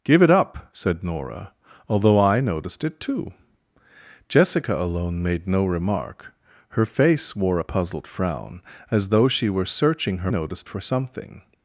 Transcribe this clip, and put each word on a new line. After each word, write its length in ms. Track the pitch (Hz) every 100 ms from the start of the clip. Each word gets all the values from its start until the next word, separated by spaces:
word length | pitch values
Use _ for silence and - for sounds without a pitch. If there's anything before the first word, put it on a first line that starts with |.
"Give 200 | - 165
it 80 | 170
up," 380 | 185 - - -
said 320 | - 98 87
Nora. 500 | 90 80 65 58 98 _ _ - -
"Although 320 | 104 107 104
I 220 | 98 110
noticed 420 | 131 80 87 -
it, 160 | 156 -
too." 340 | - 262 - - _ _ _ _ _ - - - _
Jessica 480 | 139 185 170 131
alone 460 | 80 87 87 87 87
made 260 | 87 87 90
no 180 | 95
remark. 680 | 95 87 92 95 60 - - _ _ _ _
Her 160 | -
face 500 | 110 - 151 156 -
wore 240 | 107 95 90
a 80 |
puzzled 420 | - 98 87 82 -
frown, 540 | - 92 67 53 90 - - -
as 180 | 107 98
though 180 | 107 127
she 220 | - 110
were 160 | 95
searching 540 | 92 - 151 160 - 92
her 140 | 92
noticed 420 | 90 78 90
for 160 | - 98
something. 600 | - 131 127 - - - _ _